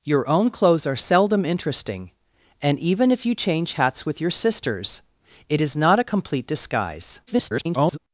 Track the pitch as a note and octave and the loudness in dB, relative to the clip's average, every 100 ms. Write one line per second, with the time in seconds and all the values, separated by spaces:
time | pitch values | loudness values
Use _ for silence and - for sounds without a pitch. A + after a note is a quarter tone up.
0 | - D3 B2+ D#3+ A#3 - F#3 E3 D3 C3 | 2 0 2 2 2 4 4 4 0 -6
1 | - F3+ G3+ G3+ D#3+ F3 D#3 C3 - F#2+ | 2 4 4 2 0 -2 -4 -6 -8 -10
2 | F2+ _ _ _ _ _ C#3+ D3 E3+ F#3+ | -12 _ _ _ _ _ -2 0 0 2
3 | B3+ B3 A#3 A#3 G3+ D#3+ E3+ - C3 - | 2 2 -2 -2 -2 0 -2 0 0 0
4 | - D3 E3+ - A3+ A3 C3+ G2 F#2+ - | -8 -4 -4 0 -2 -2 -6 -4 -8 -12
5 | _ _ _ _ _ D3+ D3+ D3 D#3 G#3 | _ _ _ _ _ -2 0 2 4 4
6 | A#3+ G3+ - C#3 - D#3 - A#2+ F#2 D#2 | 2 -2 -2 -6 -4 -8 -4 -4 -2 -8
7 | - - _ B3 - - E3 D3+ D#3 D3 | -16 -20 _ -4 -2 -4 -2 0 0 -2
8 | _ | _